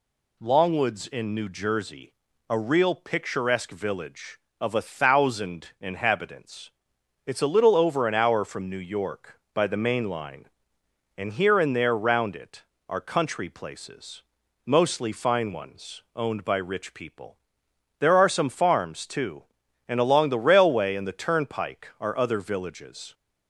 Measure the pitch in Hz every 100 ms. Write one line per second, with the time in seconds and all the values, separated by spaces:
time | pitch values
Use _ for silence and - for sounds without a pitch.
0 | _ _ _ _ 117 139 170 156 127 104
1 | - 127 110 107 104 90 104 110 92 69
2 | 65 _ _ _ _ 113 110 160 185 165
3 | - 165 - 139 123 120 - 90 104 95
4 | 76 - - - _ _ 117 107 - -
5 | 131 139 139 107 95 85 - _ 98 92
6 | 117 98 85 69 - - - _ _ _
7 | _ _ - 127 147 196 226 196 170 139
8 | 117 107 117 110 98 107 95 95 87 104
9 | 92 - - - _ - 104 104 117 123
10 | 107 82 73 67 - _ _ _ _ _
11 | _ - 101 107 202 202 156 123 120 113
12 | 113 117 110 78 - - _ _ - 92
13 | - 170 160 - 87 - 80 69 - -
14 | - - _ _ _ _ - 147 170 -
15 | 117 104 127 120 110 85 67 - - -
16 | _ - 117 110 95 98 90 95 - -
17 | 78 - 60 _ _ _ _ _ _ _
18 | 151 185 190 - 139 - 180 143 85 80
19 | - 147 117 73 _ _ _ _ - 120
20 | 123 143 156 120 127 196 185 117 98 98
21 | 95 - - 165 143 - 80 67 - _
22 | 107 117 123 110 92 98 90 76 65 -
23 | - _ _ _